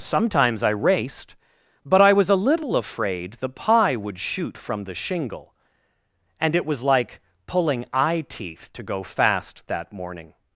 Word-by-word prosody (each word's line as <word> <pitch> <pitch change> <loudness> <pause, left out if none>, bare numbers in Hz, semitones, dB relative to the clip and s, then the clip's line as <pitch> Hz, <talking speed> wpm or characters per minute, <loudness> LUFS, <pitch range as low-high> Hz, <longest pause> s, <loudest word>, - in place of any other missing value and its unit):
Sometimes 140 - +1
I - - +4
raced, 105 -1 -1 0.5
but 190 +7 +6
I 200 0 +9
was 200 -1 +3
a 200 - +7
little 275 - +1
afraid 90 0 -3
the 130 +3 -6
pie 215 - +3
would 105 -4 -8
shoot - - -4
from 105 - -6
the 95 -2 -10
shingle 140 - -6 0.9
and 160 0 +2
it 175 - +1
was 150 -5 -3
like 130 -2 +1 0.2
pulling 145 - -1
eye 155 +5 +1
teeth 85 -7 -11
to - - -12
go 95 - -5
fast 90 - -1
that 85 +3 -6
morning. 90 -4 -11
130 Hz, 160 wpm, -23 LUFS, -, 0.9 s, I